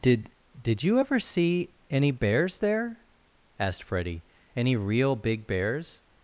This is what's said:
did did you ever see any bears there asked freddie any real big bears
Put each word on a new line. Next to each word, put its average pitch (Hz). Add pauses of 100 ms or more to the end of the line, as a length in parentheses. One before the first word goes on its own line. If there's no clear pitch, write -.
did 123 (320)
did 113
you 214
ever 262
see 175 (200)
any 143
bears 123
there 220 (600)
asked 95
freddie 87 (320)
any 123
real 117
big 110
bears 107 (220)